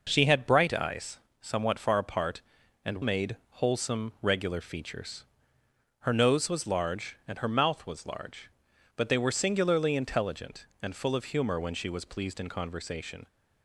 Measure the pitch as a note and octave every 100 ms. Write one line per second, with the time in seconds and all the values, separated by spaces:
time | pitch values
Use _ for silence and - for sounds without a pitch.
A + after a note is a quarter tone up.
0 | - - C#3 C#3+ B2 C3+ E3+ - D#2+ -
1 | - - _ _ - A2 A2 G#2+ - G#2
2 | G2 - E2 - _ _ _ _ G#2+ G2
3 | B2+ G2 G2 A2+ _ - B2 B2 - A2+
4 | A2 _ G#2 G2 F#2+ F2 - E2 D#2 -
5 | - - - _ _ _ _ _ _ _
6 | - A#2 B2 D3 - E3+ A2 F#2 E2+ F#2
7 | - - - G2+ A2+ A#2 D3+ - - E2
8 | - - - - - _ _ _ _ -
9 | A#2 B2+ B2+ - F#3+ G3 F3+ E3 D#3 C#3+
10 | C3 - G2+ D#2+ F2 - - _ G2+ F#2
11 | C3+ C3 - D3 B2 E2+ E2+ F2 F#2+ F2
12 | - - F#2+ - F2+ - F2 E2+ - E2+
13 | - - E2 _ _ _